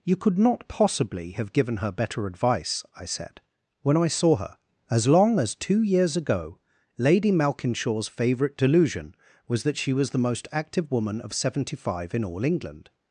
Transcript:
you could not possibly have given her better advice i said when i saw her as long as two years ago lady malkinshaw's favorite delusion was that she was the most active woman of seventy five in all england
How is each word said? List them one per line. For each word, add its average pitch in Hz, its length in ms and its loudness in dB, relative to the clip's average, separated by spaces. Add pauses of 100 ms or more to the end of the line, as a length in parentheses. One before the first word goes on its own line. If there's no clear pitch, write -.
you 180 120 2
could 185 220 0
not 233 320 2
possibly 95 640 0
have 107 200 -6
given 120 260 0
her 104 140 -2
better 107 340 -4
advice 98 600 -2 (100)
i 92 80 -14
said - 380 -12 (400)
when 143 160 2
i 170 100 2
saw 160 300 2
her 85 180 -10 (340)
as 117 200 2
long 196 300 6
as 113 140 -2
two 208 280 0
years 180 340 2
ago 98 420 -4 (400)
lady 185 340 4
malkinshaw's 131 760 0
favorite 123 480 0
delusion 131 580 2 (320)
was 120 180 -2
that 147 140 -2
she - 140 -4
was 131 200 0
the 123 140 0
most 123 280 -4
active 156 360 -4
woman 110 300 -2
of 113 140 -10
seventy 139 420 -4
five 87 380 -6
in 117 100 -2
all 92 220 -4
england 85 460 -4 (200)